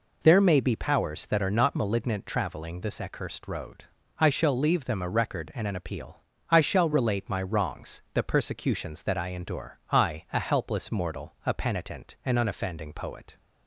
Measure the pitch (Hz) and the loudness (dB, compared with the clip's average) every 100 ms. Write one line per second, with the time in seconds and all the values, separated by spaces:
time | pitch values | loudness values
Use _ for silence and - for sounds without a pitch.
0 | _ _ 156 185 196 147 127 113 - 139 | _ _ 6 8 8 6 4 0 0 0
1 | 85 78 - 104 95 107 135 151 101 117 | 0 -4 -2 0 2 2 2 2 0 0
2 | 120 104 - - 92 80 82 87 104 - | 0 -4 -4 -4 -4 -4 -8 -6 -6 -4
3 | 90 - 92 - - 82 60 - - _ | -8 -6 -8 -8 -8 -8 -8 -14 -20 _
4 | _ - 156 - 156 127 151 170 123 101 | _ 2 2 4 2 2 2 0 0 -2
5 | 90 107 113 90 80 120 104 95 - 90 | 0 0 0 -4 -8 -6 -4 -4 -6 -8
6 | 64 - _ _ _ 165 156 190 165 151 | -8 -16 _ _ _ 4 6 2 4 2
7 | 117 101 - 95 95 107 85 - - - | 2 0 -2 -4 0 0 0 -4 -10 -12
8 | _ - - 147 - - 143 113 85 78 | _ -4 2 0 0 -2 -2 -2 -4 -6
9 | - 92 90 90 90 85 57 - _ 135 | -2 -2 -2 -6 -4 -6 -6 -16 _ 2
10 | 95 78 _ 117 - 135 - 104 - 107 | 2 -2 _ -4 0 -2 0 -4 -2 -2
11 | 87 69 73 _ - - 123 98 - 71 | -2 -4 -10 _ -4 -2 -2 -2 -6 -12
12 | - - 135 120 113 - 98 82 76 - | -12 -8 -2 0 0 -2 -4 -4 -8 -6
13 | 82 53 - - _ _ | -8 -8 -16 -20 _ _